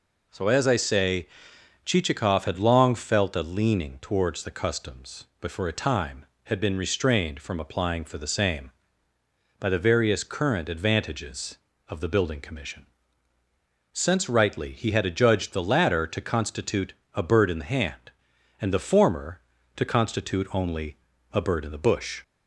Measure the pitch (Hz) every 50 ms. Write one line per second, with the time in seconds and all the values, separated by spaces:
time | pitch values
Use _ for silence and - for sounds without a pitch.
0 | _ _ _ _ _ _ _ - 95 104 123 139 127 131 123 117 - - 110 101
1 | 95 92 92 90 85 _ - - - - - - - _ _ _ _ - - 180
2 | 175 - 147 - 113 104 98 95 - 104 90 92 101 117 123 127 131 127 120 -
3 | - - 113 104 101 95 - 90 80 80 90 101 110 113 110 92 78 69 65 67
4 | - - 104 95 92 87 80 - - 90 - - - 87 78 - - - 67 64
5 | 62 - - - - _ _ _ - 85 - - 95 85 80 - - 139 131 101
6 | 82 71 67 71 - _ _ _ _ - - 98 107 101 95 92 90 - - -
7 | - 131 120 104 87 78 73 - - - 95 82 78 - - 101 90 87 85 82
8 | 78 - - 73 - - - - 104 92 82 67 67 65 _ _ _ _ _ _
9 | _ _ _ _ _ _ _ _ _ _ _ _ - 98 92 87 87 113 117 117
10 | 113 107 101 - - _ - - 147 147 120 90 76 - 85 82 92 107 110 107
11 | - - 76 - 87 - - - - - - _ _ _ _ _ _ _ - 76
12 | 85 82 92 101 90 78 78 71 - - 82 73 67 - - - - _ _ _
13 | _ _ _ _ _ _ _ _ _ _ _ _ _ _ _ _ _ _ _ -
14 | - 175 185 190 - - 120 113 107 104 - - 73 71 67 - - 110 104 110
15 | 98 92 82 - 123 117 113 107 - - - 98 87 92 123 160 180 135 90 80
16 | 82 - - - - - - 117 107 - - - 101 - - 101 95 - - _
17 | _ _ _ - 87 80 113 113 104 90 85 82 73 76 131 135 107 73 - -
18 | _ - _ _ _ _ _ _ _ _ _ _ 110 98 92 90 - - 190 202
19 | 208 143 87 71 69 80 90 _ _ _ _ _ _ _ _ - 127 - - 120
20 | 113 107 - 101 - - - 95 95 - - 95 92 87 82 80 78 76 - _
21 | _ _ _ _ _ _ - 107 - 101 87 80 71 73 73 71 - 120 95 -
22 | - - - - - _ _ _ _